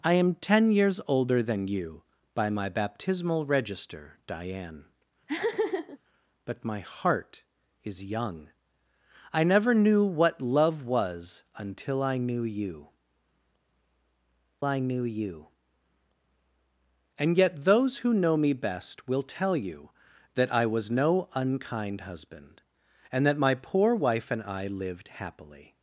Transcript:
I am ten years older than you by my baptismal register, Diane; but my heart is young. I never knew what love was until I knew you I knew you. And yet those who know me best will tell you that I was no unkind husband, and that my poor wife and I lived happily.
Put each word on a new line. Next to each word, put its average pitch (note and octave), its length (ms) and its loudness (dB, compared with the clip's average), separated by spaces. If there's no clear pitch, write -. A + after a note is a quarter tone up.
I E3+ 100 4
am F3+ 200 4
ten A3 380 4
years G3+ 360 4
older B2+ 360 2
than G#2 240 -2
you E2+ 340 -6
by G#2+ 160 0
my G2+ 200 -2
baptismal D#3+ 760 -2
register, G2 800 -4
Diane; F2 600 -10
but - 200 -8
my G#2+ 160 -4
heart - 640 -4
is G2 200 -10
young. G2 440 -6
I D#3+ 120 2
never G#3 300 4
knew G#3 300 6
what E3 380 2
love D3 400 2
was F#2 640 -4
until A#2+ 460 -6
I C3+ 140 -2
knew B2 260 -2
you G2+ 460 -6
I C#3 140 0
knew B2+ 240 -2
you. G#2 440 -4
And D#3+ 180 2
yet F3 280 4
those A#3 340 4
who A#3+ 160 0
know E3 240 4
me D3 160 4
best G2+ 540 -6
will C3 160 0
tell F#3 320 -2
you E2 340 -6
that B2+ 180 2
I A#2 140 4
was A2 240 -2
no D#3+ 420 2
unkind A#2+ 680 -4
husband, D#2+ 600 -16
and C3 140 2
that D3 120 4
my C3+ 180 2
poor G3+ 400 0
wife A#2+ 340 0
and A2 140 -4
I G2 240 -6
lived F#2 400 -6
happily. D2 640 -14